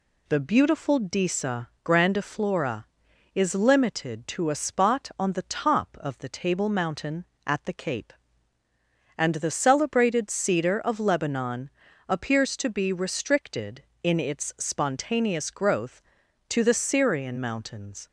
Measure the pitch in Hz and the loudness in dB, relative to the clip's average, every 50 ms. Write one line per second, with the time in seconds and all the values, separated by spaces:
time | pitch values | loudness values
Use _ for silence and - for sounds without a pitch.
0 | _ _ _ _ _ _ 151 147 135 - 202 254 285 302 320 - - - 294 269 | _ _ _ _ _ _ 0 0 0 4 4 6 6 6 2 0 2 2 2 2
1 | 214 170 - 202 185 170 - - - 135 123 120 117 _ _ _ _ 160 165 170 | 2 -2 0 0 0 0 -2 -4 -4 -4 -4 -4 -6 _ _ _ _ 2 4 4
2 | 175 185 196 208 190 - - - 214 202 196 175 147 127 113 107 - _ _ _ | 4 4 2 -2 -4 -6 -6 -4 -2 0 0 0 0 -2 -4 -6 -10 _ _ _
3 | _ _ _ _ _ _ _ 190 190 175 - 190 208 240 277 277 262 202 _ - | _ _ _ _ _ _ _ 0 0 0 2 2 6 6 6 6 4 2 _ -6
4 | - 131 113 110 120 - - - 170 151 147 - - - _ - 185 208 247 277 | -8 -8 -10 -8 -10 -10 -4 -2 0 0 0 -2 -4 -6 _ 2 4 4 4 0
5 | - - - - 190 190 180 185 - _ - - - - - 123 98 _ - - | -4 -12 -6 -2 -2 -2 -2 -2 -6 _ -10 -2 2 2 2 2 0 _ -14 -8
6 | - 143 127 _ - 127 - - - 180 175 180 202 214 208 190 170 160 147 - | -8 -8 -8 _ -10 -12 -10 -4 -2 -2 0 0 0 0 0 0 0 -2 -4 -6
7 | - 151 156 170 175 _ _ _ _ 135 143 151 _ - 170 - - 170 135 110 | -6 -6 -6 -6 -10 _ _ _ _ -2 -2 -2 _ -8 -10 -6 -6 -4 -4 -4
8 | - _ - _ _ _ _ _ _ _ _ _ _ _ _ _ _ _ _ _ | -6 _ -20 _ _ _ _ _ _ _ _ _ _ _ _ _ _ _ _ _
9 | _ _ _ - 160 165 160 156 165 160 - - - 254 269 294 302 285 - 254 | _ _ _ -2 0 0 0 0 -2 -4 -2 2 4 6 6 6 4 2 2 2
10 | 240 240 220 240 214 - - - - - 185 165 160 175 190 220 - 226 233 208 | 2 4 2 0 -2 -2 -6 -4 0 2 2 2 2 2 0 0 -2 -4 -4 0
11 | 214 202 180 160 156 147 139 131 127 123 120 120 131 143 _ _ _ - _ _ | 2 2 2 2 0 -2 -2 -2 -2 -4 -4 -6 -8 -12 _ _ _ -20 _ _
12 | _ - 190 185 - - 277 277 269 - - - - 254 202 208 190 190 190 170 | _ -4 -4 -4 0 2 2 2 2 0 -2 -4 -4 -4 -2 -2 -2 -2 -2 -2
13 | 185 185 - - - - 285 285 _ - - 123 107 104 127 - _ _ _ _ | -4 -4 -4 -6 0 0 0 0 _ -4 -8 -8 -8 -8 -12 -16 _ _ _ _
14 | - 170 170 165 139 135 147 _ - - - - - - - - 151 139 135 127 | 0 2 2 2 0 -4 -6 _ -10 -12 -10 -8 -8 -6 -2 -2 -2 -2 -2 -6
15 | - - 233 233 226 214 180 156 - - _ - 190 202 165 110 113 - - _ | -6 -4 -2 0 0 0 -2 -4 -6 -8 _ -2 0 0 0 0 -4 -8 -12 _
16 | _ _ _ _ _ _ _ _ _ _ - 233 220 226 240 - - - - 277 | _ _ _ _ _ _ _ _ _ _ 0 2 4 4 2 2 0 0 2 2
17 | 277 247 175 139 135 127 123 127 127 120 113 113 110 - 120 104 101 101 92 - | 2 2 2 0 -4 -6 -6 -4 -4 -4 -4 -6 -8 -10 -14 -12 -14 -14 -14 -16
18 | - _ | -18 _